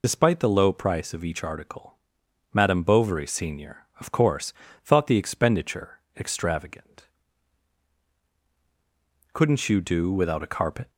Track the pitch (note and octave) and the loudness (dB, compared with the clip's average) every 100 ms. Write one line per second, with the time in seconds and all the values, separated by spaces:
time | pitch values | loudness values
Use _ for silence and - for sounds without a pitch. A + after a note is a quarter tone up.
0 | A#2+ - D#3+ E3+ A2+ G2+ G2 - G2 E2+ | -2 2 2 2 2 4 4 2 -2 -2
1 | - E2 E2+ D#2+ E2 D#2 D2+ - - _ | -6 -8 -8 -6 -8 -10 -12 -16 -18 _
2 | _ _ _ _ _ G#2 G2+ F2+ E2+ G#2+ | _ _ _ _ _ 2 4 2 4 4
3 | A2 E2 D2 - E2 D2 C#2+ - _ - | 4 -4 -6 -8 -8 -10 -14 -18 _ -20
4 | - - A#2 C#2+ - _ - - - D3 | -8 2 2 2 -10 _ -20 -20 2 2
5 | D3 A2 - - A#2+ G2 - - - - | 4 0 0 0 0 2 -2 -10 -14 -20
6 | _ - - - E2+ D#2 D#2+ - _ - | _ -12 -10 -4 -2 -4 -8 -20 _ -20
7 | _ _ _ _ _ _ _ _ _ _ | _ _ _ _ _ _ _ _ _ _
8 | _ _ _ _ _ _ _ _ _ _ | _ _ _ _ _ _ _ _ _ _
9 | _ _ _ - D#3 C#3 - G2+ E2+ E2+ | _ _ _ 0 2 2 2 0 2 0
10 | F2 F#2+ E2+ D#2 D#2 - E2 - - | 0 0 0 -2 -6 -2 -2 -2 -14